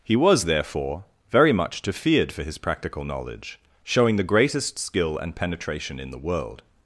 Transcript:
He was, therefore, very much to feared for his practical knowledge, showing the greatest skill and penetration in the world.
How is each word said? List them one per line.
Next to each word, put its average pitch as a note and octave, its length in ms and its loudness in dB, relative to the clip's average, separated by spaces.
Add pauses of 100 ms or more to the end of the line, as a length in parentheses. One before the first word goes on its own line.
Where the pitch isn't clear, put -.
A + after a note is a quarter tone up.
He A2+ 120 2
was, C#3+ 300 6
therefore, D2+ 600 -2 (240)
very C#3+ 240 6
much F2 300 -2
to G2+ 100 -2
feared B2+ 380 2
for - 100 -10
his D#2 160 -8
practical - 460 -6
knowledge, B1+ 560 -10 (240)
showing A#2 320 4
the G2+ 80 2
greatest A#2+ 560 2
skill E2 400 -2
and E2 160 -8
penetration D#2 640 -6
in C2+ 100 -10
the B1+ 80 -12
world. C2+ 460 -6 (220)